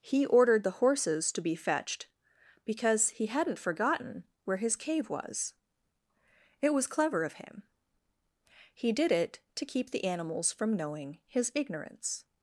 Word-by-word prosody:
He 275 Hz, +1 st, +2 dB
ordered 240 Hz, -4 st, +7 dB
the 190 Hz, -, +2 dB
horses 185 Hz, -, +3 dB
to -, -, -4 dB
be 165 Hz, -2 st, -1 dB
fetched 165 Hz, -1 st, -3 dB, 0.6 s
because 225 Hz, -1 st, +3 dB
he 220 Hz, 0 st, -3 dB
hadn't 310 Hz, +8 st, -1 dB
forgotten -, -, -1 dB, 0.2 s
where 190 Hz, -1 st, -1 dB
his 230 Hz, +3 st, +1 dB
cave 310 Hz, 0 st, -3 dB
was. -, -, -4 dB, 1.1 s
It 290 Hz, +1 st, +3 dB
was 275 Hz, -2 st, +3 dB
clever 310 Hz, -, +1 dB
of 150 Hz, -, -7 dB
him. 205 Hz, -, -17 dB, 1.1 s
He 235 Hz, -3 st, -1 dB
did 315 Hz, +9 st, +2 dB
it -, -, +1 dB, 0.2 s
to 300 Hz, -, -3 dB
keep 260 Hz, -3 st, -4 dB
the -, -, -3 dB
animals 170 Hz, -2 st, 0 dB
from 215 Hz, 0 st, -1 dB
knowing 150 Hz, -1 st, -7 dB
his 250 Hz, -2 st, 0 dB
ignorance. 295 Hz, -2 st, -4 dB
230 Hz, 150 wpm, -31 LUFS, 185-280 Hz, 1.1 s, ordered